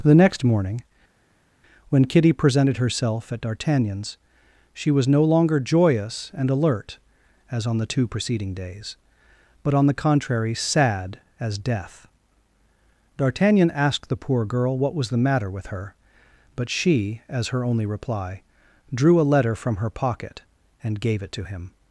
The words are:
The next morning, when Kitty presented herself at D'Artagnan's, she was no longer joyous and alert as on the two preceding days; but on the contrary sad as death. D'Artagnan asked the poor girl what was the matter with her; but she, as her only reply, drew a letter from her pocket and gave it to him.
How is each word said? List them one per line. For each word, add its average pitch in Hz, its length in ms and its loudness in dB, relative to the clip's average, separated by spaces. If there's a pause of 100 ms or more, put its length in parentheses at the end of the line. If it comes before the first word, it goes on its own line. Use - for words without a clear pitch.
The 151 120 8
next 185 280 4
morning, 107 380 0 (1080)
when 131 180 4
Kitty 165 260 4
presented 135 460 2
herself 113 520 -2
at 117 120 -8
D'Artagnan's, 110 760 -4 (560)
she - 180 -4
was 139 160 2
no 143 160 4
longer 160 380 2
joyous 127 760 0
and 131 160 -2
alert 135 480 -2 (500)
as 117 160 -6
on 113 140 -2
the 110 80 -2
two 123 220 -2
preceding 104 480 -6
days; 92 420 -12 (680)
but 139 120 0
on 139 100 4
the 143 80 4
contrary 123 600 0
sad 104 640 -2 (200)
as 104 200 -6
death. 104 480 -8 (1120)
D'Artagnan 175 520 4
asked 143 380 -2
the 127 80 -2
poor 120 300 -2
girl 123 320 -2
what 135 160 -2
was 127 160 -4
the 120 80 0
matter 123 320 0
with 95 160 -10
her; 101 280 -12 (600)
but 123 160 -6
she, 113 580 0
as 123 200 -4
her 127 140 -2
only 117 220 0
reply, 101 560 -6 (540)
drew 165 260 4
a 143 100 2
letter 120 240 2
from 113 220 -4
her 110 140 -4
pocket - 500 -6 (420)
and 107 180 -4
gave 110 200 -2
it 95 120 -12
to 101 100 -8
him. 90 300 -12 (180)